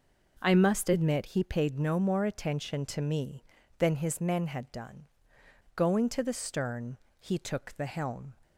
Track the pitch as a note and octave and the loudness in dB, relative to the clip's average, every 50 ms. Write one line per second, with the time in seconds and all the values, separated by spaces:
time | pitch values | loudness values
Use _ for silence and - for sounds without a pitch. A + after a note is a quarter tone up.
0 | _ _ _ _ _ _ _ - - F#3 F#3 F#3 F#3+ G3 G#3 - - - F3+ F3 | _ _ _ _ _ _ _ -2 2 6 8 8 8 6 4 2 2 2 2 4
1 | D#3+ D#3 D3 C#3+ - - - F#3 F3+ _ - F3 D3+ D3+ C3 C3+ D3+ D#3 D#3+ F3 | 4 2 2 0 -2 0 -2 -2 -2 _ 0 0 0 2 0 0 0 0 2 2
2 | F#3+ F#3+ F#3+ F#3+ G3+ G#3 G3+ - - E3 C#3+ D3 - - - C#3+ C#3+ - - - | 2 2 2 2 0 -2 -4 -4 -4 -2 -2 -2 -4 -4 -4 -4 -4 -4 -4 -2
3 | D3 D3 D#3 D#3 C3+ B2+ C#3 C3 _ - _ _ _ _ _ _ E3+ E3 D#3+ C#3 | -2 0 0 -2 -2 -4 -8 -14 _ -20 _ _ _ _ _ _ 2 2 2 0
4 | D#3+ E3 D#3 - E3+ F3 F3 F3 F3 D#3 C#3 C3 A#2+ - - B2 A#2 - - - | -2 -4 -2 -2 -2 0 0 0 -2 -2 -4 -6 -8 -8 -12 -12 -12 -12 -16 -20
5 | D3+ _ _ _ _ _ _ - - - - _ _ - _ - F3 E3+ F#3 G#3+ | -20 _ _ _ _ _ _ -20 -20 -20 -20 _ _ -16 _ 2 2 4 4 4
6 | A#3 A#3+ - - B3 B3+ A#3+ - - - - D3+ C3 B2 A#2+ A#2+ A#2+ A#2+ C3 - | 2 2 0 -2 -2 -2 -4 -6 -8 -6 -4 -2 -2 -2 -4 -4 -6 -8 -10 -12
7 | _ _ _ _ - - F#3+ E3 _ - D#3 C3 - - - - C#3+ C3+ - E3 | _ _ _ _ -4 -4 -4 -4 _ -4 -6 -6 -6 -10 -8 -8 -8 -6 -4 -4
8 | D3+ C3 A#2+ B2+ C3 C#3 A#2+ _ _ _ _ | -4 -4 -6 -8 -12 -16 -18 _ _ _ _